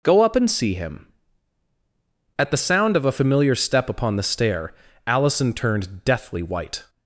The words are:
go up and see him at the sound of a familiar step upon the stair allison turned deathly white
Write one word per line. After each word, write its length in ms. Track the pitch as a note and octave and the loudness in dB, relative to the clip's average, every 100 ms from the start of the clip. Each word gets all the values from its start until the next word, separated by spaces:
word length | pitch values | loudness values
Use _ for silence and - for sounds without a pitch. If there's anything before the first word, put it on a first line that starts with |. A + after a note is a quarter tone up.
go 180 | - F#3+ | 4 4
up 140 | A3+ | 4
and 140 | B3+ A#3+ | 2 0
see 240 | - A2+ | 0 -2
him 340 | F2+ E2 C#2+ - _ _ _ _ _ _ _ _ _ _ _ _ - | -4 -8 -12 -18 _ _ _ _ _ _ _ _ _ _ _ _ -4
at 100 | C#3+ | 0
the 80 | C#3+ | 0
sound 400 | - F#3 A3 F3+ | 0 2 2 2
of 80 | |
a 60 | C3+ | 0
familiar 420 | - C3+ C#3 C#3+ | 0 2 4 2
step 340 | B2 - C3 B2 | 2 2 0 0
upon 280 | G#2+ A#2 | -4 -2
the 80 | G2+ | -2
stair 500 | F#2+ - A2+ F2 D#2+ - - _ | -2 -2 -2 -2 -8 -14 -20 _
allison 480 | - B2+ C#3+ - C3 | -2 0 2 2 -2
turned 500 | A2 A#2 G#2+ F2+ F#2+ | 0 -2 -2 -4 -4
deathly 360 | - B2 - F2 | -2 -2 -2 -8
white 440 | E2+ F2+ E2 - - _ | -6 -6 -8 -12 -14 _